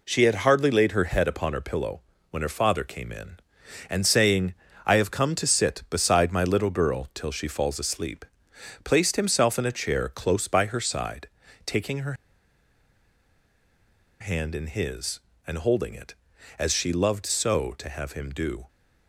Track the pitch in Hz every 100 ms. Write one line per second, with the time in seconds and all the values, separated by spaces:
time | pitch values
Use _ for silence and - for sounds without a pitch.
0 | - - 117 107 127 139 143 110 107 104
1 | 87 95 80 - 80 69 - 82 58 -
2 | _ _ _ 78 76 - 110 78 - -
3 | 58 53 52 - _ _ - - - 92
4 | 95 120 107 98 92 - _ - - 107
5 | 104 - 139 160 147 - 87 - - 87
6 | - 87 87 90 90 101 101 90 78 65
7 | 65 - 78 - 73 - 73 71 - -
8 | 78 - - _ _ - - - - 143
9 | 180 - 196 - 117 - 123 - - 69
10 | 64 - - 98 - 95 107 120 - 69
11 | 58 60 - _ - - - - - 139
12 | 139 131 _ _ _ _ _ _ _ _
13 | _ _ _ _ _ _ _ _ _ _
14 | _ _ 104 82 78 78 78 107 76 62
15 | - - _ _ - 82 117 120 60 57
16 | - - _ _ - - 80 - 87 87
17 | 101 104 - - 117 90 65 76 73 78
18 | 71 73 71 69 78 60 62 _ _ _